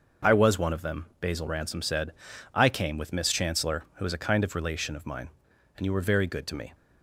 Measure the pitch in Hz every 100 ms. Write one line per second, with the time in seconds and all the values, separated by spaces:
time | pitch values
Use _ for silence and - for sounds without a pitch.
0 | _ _ 107 107 110 90 85 80 82 80
1 | 82 _ 90 82 78 80 78 85 - 78
2 | 80 - - - - - 131 - 82 76
3 | 76 87 - - 87 82 82 76 - -
4 | 92 85 - 107 98 87 82 80 - 76
5 | 73 64 62 _ _ _ _ - 95 95
6 | 90 101 92 71 - 73 57 - _ _